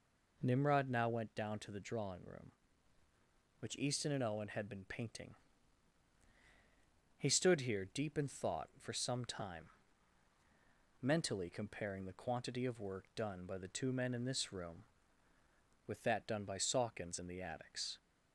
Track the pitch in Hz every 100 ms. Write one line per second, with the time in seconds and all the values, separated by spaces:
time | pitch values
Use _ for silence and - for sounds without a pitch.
0 | _ _ _ _ 127 123 143 143 135 120
1 | 117 117 107 - 107 107 - 101 - 117
2 | 98 87 87 - - _ _ _ _ _
3 | _ _ _ _ _ _ 117 - 139 139
4 | 160 139 117 107 104 113 101 98 95 -
5 | 113 - - - _ _ _ _ _ _
6 | _ _ - - - - - _ _ _
7 | _ _ 143 - 185 170 123 101 95 -
8 | 156 156 143 - 107 80 - - - 117
9 | - 123 120 - 104 82 80 - _ _
10 | _ _ _ _ _ - - _ _ _
11 | 123 165 - 104 87 - 107 - 104 95
12 | 95 - - 123 123 123 127 120 98 95
13 | - - 107 92 90 95 92 - 131 127
14 | 127 123 123 131 - 95 87 87 - _
15 | _ _ _ _ _ _ _ _ - 104
16 | 120 104 - 110 101 98 - 135 120 -
17 | 87 87 90 90 90 78 - - - -
18 | _ _ _